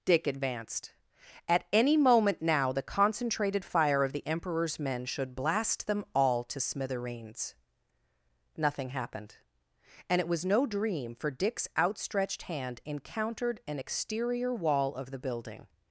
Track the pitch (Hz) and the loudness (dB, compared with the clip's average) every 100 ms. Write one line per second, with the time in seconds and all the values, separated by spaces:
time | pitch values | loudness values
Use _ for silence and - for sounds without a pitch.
0 | - 170 156 135 135 120 113 - - _ | 4 4 4 -2 -2 -4 -6 -10 -10 _
1 | _ _ - - - 175 - 208 269 311 | _ _ -20 -14 0 0 4 4 6 6
2 | 269 240 208 - 165 151 131 139 - - | 8 8 6 2 2 4 2 0 -2 2
3 | 208 214 240 - 202 196 - 175 151 139 | 2 2 -4 0 0 0 0 2 4 4
4 | 135 143 - 165 180 165 165 - 143 123 | 2 -2 -4 -4 -2 -2 -2 -2 -2 -2
5 | 127 - 131 131 139 185 226 - - 208 | -4 -4 -4 -2 -2 0 -2 -4 -2 -2
6 | 196 143 135 120 123 139 - 139 131 123 | 0 2 2 2 -4 -6 -6 -4 -4 -2
7 | 123 120 110 113 - - _ _ _ _ | -4 -6 -10 -8 -10 -10 _ _ _ _
8 | _ _ _ _ _ - 151 139 131 135 | _ _ _ _ _ -2 -2 0 -6 -4
9 | 120 107 107 - _ _ _ _ _ - | -4 -8 -12 -20 _ _ _ _ _ -20
10 | - 180 170 170 180 208 277 202 220 170 | -2 0 2 0 2 2 2 0 -2 -2
11 | 117 120 151 131 202 - - - 175 208 | -4 -4 -6 0 -2 -2 -4 0 0 0
12 | - 202 196 - - 156 127 120 - 147 | -4 -2 -2 -4 -6 -6 -4 -8 -6 -8
13 | - 226 220 226 240 226 - 143 - - | -6 -4 -4 -2 -4 -4 -6 -8 -6 -8
14 | - 220 240 247 247 240 165 143 135 127 | -4 -2 -2 0 -2 0 2 2 2 -2
15 | 127 131 135 120 113 107 - _ _ | -8 -6 -4 -4 -6 -12 -16 _ _